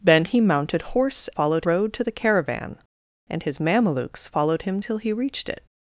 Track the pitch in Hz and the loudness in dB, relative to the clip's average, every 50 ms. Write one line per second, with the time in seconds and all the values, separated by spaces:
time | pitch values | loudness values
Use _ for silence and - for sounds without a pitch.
0 | - 175 160 160 170 - - 240 226 196 151 143 143 - - 165 - - - 240 | 6 6 6 6 4 2 2 2 4 4 4 2 0 -2 -4 -4 -4 -2 0 0
1 | 262 269 - - - - - - 151 151 160 165 - 175 165 185 208 220 - - | 0 0 -2 -4 -8 -6 -2 0 2 2 2 2 2 2 2 2 0 -2 -2 -2
2 | - 240 - - - 220 214 185 143 - 120 - - - - - _ _ _ _ | -4 -4 -2 0 2 2 2 2 2 0 -6 -6 -8 -12 -14 -16 _ _ _ _
3 | _ _ _ _ _ _ - 165 - 156 139 - 156 160 185 240 240 185 143 127 | _ _ _ _ _ _ -6 -4 -4 -4 -4 -2 0 2 2 4 4 2 2 0
4 | 123 - - - - - - 151 147 156 165 160 - 190 185 196 208 - 220 214 | -4 -6 -8 -10 -12 -4 -2 0 2 2 0 -2 -2 -4 -4 -4 -4 -4 -6 -4
5 | 220 220 214 226 254 277 - - - - - - _ _ _ _ | -2 -4 -2 -2 -4 -4 -6 -6 -8 -8 -10 -10 _ _ _ _